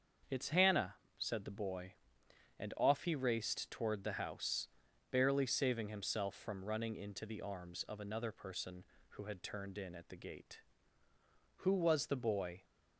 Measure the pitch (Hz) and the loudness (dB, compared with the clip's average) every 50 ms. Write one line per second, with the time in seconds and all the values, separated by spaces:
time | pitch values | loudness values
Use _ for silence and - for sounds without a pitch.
0 | _ _ _ _ - - 135 127 - - 156 175 190 190 185 139 95 98 - - | _ _ _ _ -6 -4 -4 -4 -2 2 6 6 6 8 6 4 2 2 -4 -14
1 | _ _ _ - - - 120 110 98 107 101 107 104 95 92 90 90 92 - _ | _ _ _ -8 -4 -2 -2 -2 -2 -4 -4 -2 -2 0 0 -2 -4 -8 -12 _
2 | _ _ _ _ _ _ - - - _ _ - - 104 - - 120 135 143 - | _ _ _ _ _ _ -20 -20 -20 _ _ -6 -6 -4 0 4 6 6 6 6
3 | - 175 160 135 127 127 117 113 113 - - - - - - - 117 110 107 101 | 2 -2 0 2 2 2 2 2 0 -2 -4 -4 -6 -8 -4 -2 0 0 0 0
4 | 98 104 98 - 98 82 87 - - - - - - - _ - _ _ _ _ | -2 -4 -2 -2 -2 -4 -4 -4 -4 -2 -2 -4 -4 -8 _ -20 _ _ _ _
5 | _ _ - 127 131 135 139 139 139 123 - - 139 127 123 113 107 101 107 101 | _ _ 2 4 4 4 4 2 2 2 0 2 2 2 2 2 0 -2 -4 -4
6 | 95 - - 110 101 98 - - - - 101 95 92 104 107 110 117 113 110 78 | -4 -2 0 0 0 -2 -2 -4 -6 -6 -4 -4 -2 -2 0 0 0 -2 -2 -4
7 | 101 101 101 - 120 101 110 90 85 101 98 92 90 87 87 - - - 110 104 | -6 -6 -6 -6 -6 -6 -4 -4 -2 -4 -4 -4 -6 -8 -8 -8 -6 -6 -6 -6
8 | 104 101 107 113 117 113 - - - 95 90 - - 95 90 90 90 _ - - | -4 -4 -2 -2 -2 -2 -4 -4 -8 -6 -6 -4 -6 -6 -8 -10 -14 _ -20 -20
9 | - _ - - 101 104 104 90 - - - 104 98 98 95 101 95 90 85 85 | -20 _ -10 -8 -6 -6 -6 -6 -6 -6 -6 -4 -4 -4 -4 -6 -6 -6 -6 -10
10 | 85 _ 92 87 - 92 80 78 - _ - - _ _ _ _ _ _ _ _ | -10 _ -12 -8 -8 -8 -8 -8 -12 _ -18 -18 _ _ _ _ _ _ _ _
11 | _ _ _ _ _ _ _ _ _ _ _ _ - 190 196 190 170 170 160 147 | _ _ _ _ _ _ _ _ _ _ _ _ 2 2 4 6 6 6 4 4
12 | - - 143 131 117 113 104 98 92 90 87 - _ _ _ _ _ _ _ | 4 -2 -2 0 2 2 2 2 0 -2 -4 -8 _ _ _ _ _ _ _